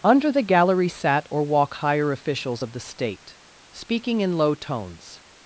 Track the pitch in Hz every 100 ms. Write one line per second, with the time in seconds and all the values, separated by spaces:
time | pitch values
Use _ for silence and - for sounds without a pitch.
0 | 196 269 302 277 202 180 180 185 180 -
1 | 156 143 - 147 147 147 143 - 151 147
2 | 147 135 - 135 135 120 120 120 - -
3 | 120 95 - - - - - - - 233
4 | 240 226 185 170 151 147 - 127 95 82
5 | - - - -